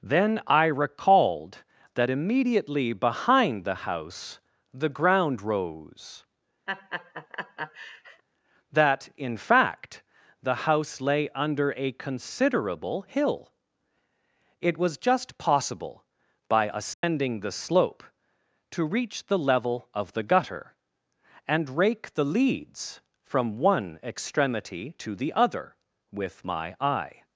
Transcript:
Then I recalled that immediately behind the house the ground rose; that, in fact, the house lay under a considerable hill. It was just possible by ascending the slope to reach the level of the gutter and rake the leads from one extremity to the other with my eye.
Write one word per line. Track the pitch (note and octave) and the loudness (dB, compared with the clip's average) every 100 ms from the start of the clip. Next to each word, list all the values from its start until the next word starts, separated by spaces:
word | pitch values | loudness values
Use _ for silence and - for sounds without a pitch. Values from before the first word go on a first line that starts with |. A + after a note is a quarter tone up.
Then | F#2+ D3+ G#3+ A3 - | 2 2 4 0 4
I | D3+ | 4
recalled | D#3+ C#3 C#3+ - - G3 A2+ D#2+ E2 - _ _ _ | 4 2 -2 0 6 6 6 0 -10 -18 _ _ _
that | - A#2+ | -2 0
immediately | C3 F3 B3+ B3 A3 D3 C#3+ A#2+ | 0 0 2 2 0 0 -2 -2
behind | G2+ A#2+ - - C4 G3 G#2+ | 2 0 2 4 6 4 0
the | F#2 F#2 | -4 -4
house | G#2 E2+ D#2+ - - - _ _ _ | -4 -6 -6 -14 -14 -16 _ _ _
the | C3 D3+ | -6 -6
ground | C#3 F3 F#3+ E3 A#2+ | 0 2 4 2 -2
rose; | G#2 G#2 F2 D#2+ D#2 - - - _ _ _ _ - F#3+ - E3+ - E3 - - F3 - D#3 - - - - - _ _ _ _ _ | -2 -2 -2 -6 -16 -20 -20 -20 _ _ _ _ -10 -10 -10 -14 -12 -18 -14 -14 -14 -12 -12 -12 -20 -20 -20 -20 _ _ _ _ _
that, | D#3 D3 C3+ - | 2 4 2 -4
in | - C3 A2 | -8 -6 -6
fact, | - B3 F3 - - - _ _ _ _ | 4 4 4 -4 -18 -20 _ _ _ _
the | C3 B2 | -2 0
house | - D#3 D3+ - | 2 2 0 -4
lay | C3 D3 D3 | 0 0 -2
under | C#3 D3+ C#3+ C#3+ B2 | -4 -2 0 0 0
a | C3+ | -6
considerable | B2 C#3+ B2+ - - C4 A#3 G#2 E2 F2+ D#3+ | -4 -8 -8 -8 0 2 2 -2 -4 -4 -6
hill. | - C4+ D4 F#2 - _ _ _ _ _ _ _ _ _ _ _ | -4 -2 0 -2 -10 _ _ _ _ _ _ _ _ _ _ _
It | E3+ D#3 | -4 0
was | F3 C#3+ | -2 0
just | B3 B3+ - - | 0 0 -2 -4
possible | - C#3 - A#2+ D2+ - _ _ _ _ _ | 2 2 2 -8 -10 -12 _ _ _ _ _
by | A2 G#2+ | 2 2
ascending | G#2+ - - E3+ D#3+ C3+ A2 | -4 -10 -4 -2 0 -2 -2
the | G2 | -6
slope | - - F3 B2+ - - _ _ _ _ _ _ | -8 0 2 2 -4 -20 _ _ _ _ _ _
to | - | -4
reach | D#3 G#3+ A#3 - - | -2 -2 -4 -10 -2
the | G3 | 0
level | C3+ B2+ A#2+ A#2+ - | 2 2 2 -4 -6
of | G#2 G2 | -6 -4
the | - | -6
gutter | G#2 F#3 - F2 - _ _ _ _ _ _ - - | 2 2 2 -12 -14 _ _ _ _ _ _ -16 -2
and | D#3 D3 C3+ | -2 -2 2
rake | G3+ A#3 - | 0 0 -8
the | - | -2
leads | C#3+ F#3+ C4 G#2 - - - - _ _ | 0 2 0 0 -8 -14 -14 -16 _ _
from | _ C3+ A#2+ G#2+ | _ -2 -2 2
one | F3 E3+ F#2 D#2+ | 2 2 -2 -8
extremity | A#2+ - - - C#3 A2+ - E2+ A#2+ | -10 -10 -4 0 0 0 -6 -10 -10
to | - A#2 | -10 -8
the | G2 C#3 | -4 -2
other | - A#3 F2 C#2+ _ _ _ _ | 0 0 0 -10 _ _ _ _
with | G2+ F#2+ - | -6 -6 -6
my | F2+ E2 E2 F#2+ | -6 -4 -6 -4
eye. | C#3+ B2+ C#2+ - _ | -2 -2 -6 -14 _